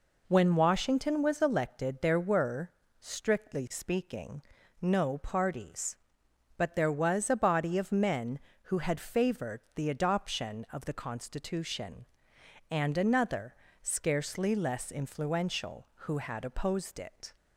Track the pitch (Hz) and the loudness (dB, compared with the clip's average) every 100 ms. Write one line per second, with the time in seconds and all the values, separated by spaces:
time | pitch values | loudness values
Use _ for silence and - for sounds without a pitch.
0 | _ _ _ 185 180 165 160 185 - 262 | _ _ _ 6 6 6 6 4 2 2
1 | 294 302 294 302 302 190 123 - 131 135 | 2 2 2 2 2 2 -2 -4 -4 0
2 | 165 170 180 202 127 123 175 _ _ _ | 2 2 4 2 2 -2 -6 _ _ _
3 | - - - 208 - 143 123 - - 185 | -12 -6 0 0 0 -6 -6 -8 -2 -2
4 | - 107 - 143 - - _ _ 175 190 | -2 -10 -10 -14 -16 -20 _ _ 0 2
5 | 143 143 - 190 190 139 87 - - - | 2 -2 -4 0 0 -2 -12 -10 -10 -10
6 | _ _ _ _ _ - 175 - 156 147 | _ _ _ _ _ -2 -2 2 2 2
7 | 165 190 208 254 202 165 165 185 190 202 | 2 2 0 2 4 4 2 -2 2 2
8 | 202 139 117 139 - _ - 185 156 156 | 2 2 -2 -8 -12 _ -4 -2 0 -2
9 | - 233 247 240 120 107 _ - 151 143 | -2 2 2 0 -6 -8 _ -2 -2 2
10 | 180 196 - - 110 107 113 - - - | 2 2 0 -6 -4 -6 -8 -8 -8 -6
11 | - 120 - 147 - 170 165 - 101 80 | -6 -8 -8 -10 -6 -6 -4 -6 -8 -12
12 | 123 _ _ _ - - _ 160 147 151 | -18 _ _ _ -20 -20 _ 0 2 2
13 | 202 254 233 113 117 - - _ - - | 4 4 2 -4 -8 -18 -20 _ -8 -2
14 | 165 147 147 - 190 214 156 123 - 160 | 0 0 -2 -2 0 0 0 -2 -6 -6
15 | 135 - 147 165 180 - 87 - - _ | -6 -4 -2 0 -2 -4 -6 -12 -18 _
16 | - 147 131 110 127 - 196 190 180 - | -6 -4 -4 -6 -4 -2 0 0 -4 -12
17 | 90 _ - _ _ | -14 _ -20 _ _